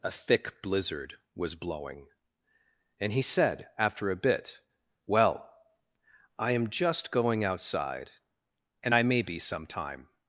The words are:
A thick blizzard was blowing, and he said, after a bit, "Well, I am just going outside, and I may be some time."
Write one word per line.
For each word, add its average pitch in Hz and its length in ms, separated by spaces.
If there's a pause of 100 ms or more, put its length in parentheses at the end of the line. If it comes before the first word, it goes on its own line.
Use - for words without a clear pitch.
A 92 80
thick - 500
blizzard 92 540 (200)
was 85 200
blowing, 73 520 (920)
and 104 140
he 135 80
said, 131 560
after 104 320
a 95 60
bit, - 440 (460)
"Well, 104 480 (840)
I 113 140
am 117 180
just - 420
going 117 320
outside, 73 680 (720)
and 120 120
I 117 80
may 123 200
be 85 180
some 80 260
time." 69 440 (200)